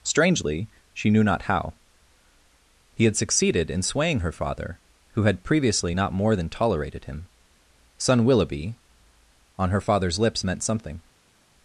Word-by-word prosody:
Strangely, 115 - +1 0.2
she 110 - -1
knew 110 +1 +5
not 100 -4 +1
how, - - -2 1.2
he 115 - +3
had 110 -2 +2
succeeded 195 - +2
in 95 - -3
swaying 150 - 0
her 80 -3 -4
father, - - -7 0.3
who 110 - 0
had 105 -3 +1
previously 115 - +1
not 95 +2 -1
more 105 +4 +2
than 85 -5 -4
tolerated 110 -9 -3
him. 75 +6 -13 0.7
"Son 125 -3 +3
Willoughby" 105 - +1 0.8
on 95 -1 0
her 100 +1 0
father's 95 -4 +1
lips 110 -3 +1
meant 90 -1 -4
something 85 -8 -4
105 Hz, 145 wpm, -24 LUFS, 90-115 Hz, 1.2 s, knew